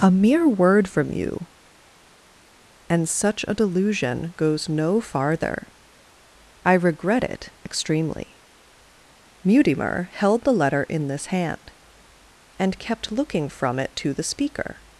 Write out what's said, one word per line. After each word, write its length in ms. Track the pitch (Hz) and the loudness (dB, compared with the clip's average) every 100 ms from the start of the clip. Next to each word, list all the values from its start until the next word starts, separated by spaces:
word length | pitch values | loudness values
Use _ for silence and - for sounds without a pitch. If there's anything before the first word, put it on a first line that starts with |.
A 60 | 190 | 6
mere 400 | 185 208 311 330 | 6 4 6 4
word 380 | 196 180 202 190 | 4 6 4 2
from 240 | - 131 | -2 -2
you, 380 | - 87 - 170 - - _ - - - _ _ _ _ _ _ _ - | -4 -4 -6 -12 -18 -20 _ -20 -20 -20 _ _ _ _ _ _ _ -2
and 220 | 170 165 | 0 0
such 340 | - 208 220 - | 0 -2 -2 -4
a 60 | |
delusion 800 | 202 214 175 202 202 127 123 165 - | 0 0 2 0 0 -2 -4 -8 -2
goes 320 | 156 151 - | 0 0 -2
no 320 | 156 156 214 | -2 0 0
farther. 720 | - 139 139 165 - - - _ - - - _ _ - - - | -2 -2 -2 -2 -4 -6 -12 _ -20 -20 -20 _ _ -20 -20 -4
I 120 | 180 | 2
regret 500 | 185 175 156 170 247 | 4 2 0 0 0
it 280 | - - - - | -2 -8 -14 -18
extremely.' 800 | - - - 156 160 - - - - _ _ _ _ _ _ - _ _ | -12 -8 -2 -2 -2 -6 -12 -16 -20 _ _ _ _ _ _ -20 _ _
Mutimer 680 | 180 254 269 - - - 180 | 2 4 4 0 -2 -4 -6
held 320 | - 202 233 | 0 2 2
the 80 | 277 | 2
letter 300 | 226 139 143 | 2 2 0
in 240 | - 160 139 | -2 -4 -4
this 200 | 139 - | -6 -4
hand, 460 | 185 165 - - - - - - _ - _ _ - | -4 -4 -6 -14 -20 -20 -20 -20 _ -20 _ _ -4
and 180 | 190 190 | -2 -2
kept 340 | - 226 - | -8 -8 -4
looking 380 | 214 294 185 143 | -4 -2 -4 -4
from 300 | - 131 127 | -4 -4 -2
it 180 | 135 - | -6 -4
to 160 | 147 | -4
the 100 | 135 | -4
speaker. 600 | 165 - 294 - - - - | -6 -4 -4 -4 -10 -12 -20